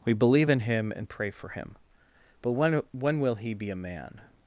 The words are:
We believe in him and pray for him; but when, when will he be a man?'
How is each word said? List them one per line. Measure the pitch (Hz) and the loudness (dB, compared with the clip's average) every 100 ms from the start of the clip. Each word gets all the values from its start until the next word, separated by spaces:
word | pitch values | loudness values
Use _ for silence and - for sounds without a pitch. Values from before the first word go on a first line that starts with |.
We | - | 2
believe | 110 120 139 151 | 4 6 6 6
in | 135 | 2
him | 113 113 107 104 | 2 0 -2 -6
and | 110 | -10
pray | - 104 | -6 -8
for | - 95 | -6 -12
him; | - - - _ _ _ _ _ _ | -10 -12 -16 _ _ _ _ _ _
but | 120 | -2
when, | 123 160 151 - | 2 2 2 -2
when | 131 139 151 | -4 0 2
will | 135 110 | 0 0
he | 117 | -4
be | 104 104 | -4 -6
a | 92 | -6
man?' | 90 87 64 - - _ | -8 -8 -12 -16 -20 _